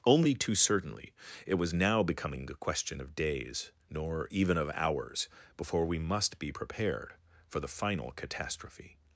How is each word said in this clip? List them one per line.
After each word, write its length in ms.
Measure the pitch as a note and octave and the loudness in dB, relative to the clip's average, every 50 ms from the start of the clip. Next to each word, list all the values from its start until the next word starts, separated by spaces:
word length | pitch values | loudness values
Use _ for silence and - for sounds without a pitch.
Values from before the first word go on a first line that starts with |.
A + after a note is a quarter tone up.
| - | 10
Only 280 | A#2+ C#3 D#3+ E3+ D3+ C3+ | 8 8 8 8 4 4
too 220 | - - - G#2+ | 2 0 2 4
certainly, 580 | - - - G#2 G2 F#2 C#2 A1 G#1 - - _ - - - - - - | 4 4 4 4 0 0 -4 -10 -12 -14 -18 _ -20 -18 -16 -16 -12 -2
it 100 | - F#2+ | -2 0
was 180 | F2 E2+ E2 E2 | 2 2 0 2
now 280 | F2 F#2 G2+ A2+ A2 | 2 4 4 4 4
becoming 480 | G2 E2 - - - D#2 C2+ C2 C2+ C#2 | 4 2 0 -2 -4 -6 -6 -6 -8 -10
a 60 | C2+ | -10
question 440 | - - - D#2 - - - D2+ C#2 | -6 -4 -2 -2 -2 -4 -4 -6 -8
of 160 | C2+ C#2 D2+ | -10 -8 -4
days 560 | - D#2 D#2 C#2+ C2 A1+ B1 A#1+ - - - _ _ _ _ | -2 0 0 0 -2 -6 -6 -8 -10 -10 -10 _ _ _ _
nor 360 | D#2 D#2 D#2 D#2+ D#2+ D#2+ - - | -6 -4 -4 -2 -2 -4 -4 -2
even 260 | - F#2+ F#2+ F2+ F2 | 2 2 4 4 4
of 120 | E2 D2+ | 2 2
hours 600 | D2 - - D#2+ D#2+ D2 C2 - - - - - - - - - - - | 0 -2 0 0 0 0 0 -4 -6 -6 -6 -6 -6 -8 -20 -20 -20 -10
before 260 | - E2 - - E2+ E2 | -10 -6 -2 0 2 2
we 140 | E2 E2 | 2 0
must 400 | D#2+ D#2+ E2 G2 G#2 G#2 - - | 0 0 0 0 0 0 -2 -4
be 140 | - D#2 D2 | -4 -8 -8
prepared 640 | C#2+ - - - - - A2 G2 C#2 G#1+ - - - _ _ _ _ - - | -6 -6 -8 -8 -4 -2 0 0 0 -2 -6 -12 -16 _ _ _ _ -20 -20
for 140 | _ - D2+ | _ -6 -6
the 60 | C#2+ C#2+ | -4 -4
final 420 | - - G#2 G#2 G2+ D2+ A#1 B1+ | -6 -2 -2 0 0 -2 -4 -6
catastrophe. 880 | - - - C#2 - - - D2 - - - - - - E2 - - _ _ _ _ | -8 -10 -8 -8 -6 -8 -6 -6 -8 -10 -10 -16 -16 -18 -20 -20 -20 _ _ _ _